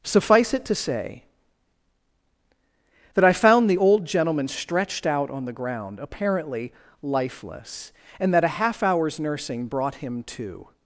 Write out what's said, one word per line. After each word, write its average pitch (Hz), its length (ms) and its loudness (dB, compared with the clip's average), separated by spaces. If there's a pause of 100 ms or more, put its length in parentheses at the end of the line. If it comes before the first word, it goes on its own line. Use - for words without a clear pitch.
Suffice 220 500 4
it 262 120 -4
to 208 100 -2
say 120 480 -6 (1900)
that 190 100 4
I 180 100 8
found 226 360 6
the 180 80 2
old 196 280 4
gentleman 160 420 0
stretched - 580 -4
out 143 240 0
on 135 160 -8
the 123 80 -8
ground 113 460 -8
apparently 147 720 -4 (300)
lifeless 131 920 -6 (280)
and 190 140 2
that 170 100 6
a 165 160 -2
half 220 220 0
hour's 165 380 0
nursing 143 480 -6
brought 135 280 -2
him 120 280 -8
to. - 440 -12 (180)